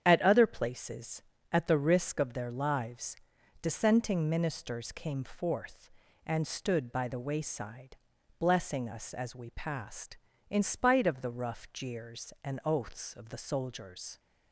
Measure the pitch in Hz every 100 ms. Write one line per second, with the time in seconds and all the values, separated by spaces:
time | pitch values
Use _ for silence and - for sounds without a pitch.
0 | 269 262 190 214 226 - 233 127 - 113
1 | 120 - _ _ _ 170 - 156 147 180
2 | - - 131 123 120 120 147 143 117 120
3 | - - - _ _ - 170 - 214 226
4 | - 180 156 165 165 - - 120 - -
5 | 160 135 127 - 175 127 - - - -
6 | _ _ - 160 156 - - 175 120 131
7 | 123 123 127 151 151 - 104 120 131 -
8 | _ _ _ _ 170 180 - 135 117 110
9 | - - 123 127 117 - 160 139 101 -
10 | - - _ _ _ 208 196 - 247 262
11 | 190 131 127 120 120 113 - - 131 117
12 | 117 117 - - 139 135 156 156 113 -
13 | - - 110 117 - 139 127 117 98 90
14 | - - _ _ _